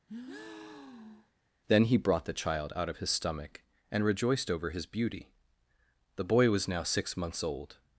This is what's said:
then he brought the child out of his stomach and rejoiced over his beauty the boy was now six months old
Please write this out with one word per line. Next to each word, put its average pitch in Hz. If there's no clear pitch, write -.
then 110
he 117
brought 90
the 85
child 78
out 85
of 85
his 92
stomach 78
and 104
rejoiced 117
over 82
his 85
beauty -
the 95
boy 117
was 98
now 85
six -
months 85
old 71